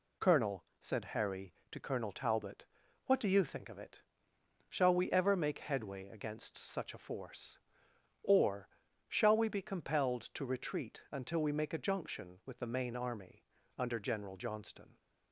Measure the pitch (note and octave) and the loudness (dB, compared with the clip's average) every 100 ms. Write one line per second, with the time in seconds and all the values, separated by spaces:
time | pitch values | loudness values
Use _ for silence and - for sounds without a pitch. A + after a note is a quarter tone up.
0 | _ _ F#3+ D#3 G#2+ G2 _ _ - B2+ | _ _ 6 6 4 -2 _ _ -2 -2
1 | - B2+ G#2 F#2+ F#2+ _ _ - - B2+ | -2 0 0 -2 -8 _ _ -12 -4 -2
2 | A2 - B2+ A2 G2+ - - _ _ _ | -2 -2 0 0 -2 -12 -20 _ _ _
3 | - C4 G3 G3 D#3 - - F#2+ G2+ - | 0 2 4 4 2 -4 -8 -10 -10 -14
4 | _ _ _ _ _ _ _ - F3+ F3+ | _ _ _ _ _ _ _ 4 4 6
5 | F3+ F#3 F3+ F#3+ D3+ D3 - C#3 G#2+ G2 | 4 4 4 4 2 0 -2 -2 0 -6
6 | G2 G#2 A2 A2 - - - - - - | -8 -6 -6 -4 -6 -6 -4 -4 -4 -10
7 | - A2 F#2 - - - _ _ _ _ | -6 -6 -6 -10 -12 -14 _ _ _ _
8 | _ _ - G3 A#2 G2+ - _ _ _ | _ _ 4 6 6 2 -10 _ _ _
9 | _ - G#3+ A3 A3 G3+ - F#3+ - D3+ | _ 4 4 6 2 -2 -4 -6 0 2
10 | C3 B2 - - B2 B2+ - F3+ A#2 - | 2 -2 -6 -8 -4 -2 -2 -6 -6 -12
11 | - C#3 B2 E3 D3+ D3 D3+ D#3 - G3 | -8 -8 -2 0 2 0 -2 -2 0 -2
12 | - - F2+ F#2 - B2 A#2 B2 B2 A#2+ | -4 -8 -10 -10 -12 -6 -2 0 -2 -2
13 | B2 A2+ F#2+ - _ _ _ - B2 D#3+ | -2 -4 -8 -18 _ _ _ -4 -2 0
14 | - A2 G2+ F#2+ A#2 G#2+ G2 - F2 - | 0 -2 -2 -4 -4 -4 -6 -12 -16 -20
15 | _ _ _ | _ _ _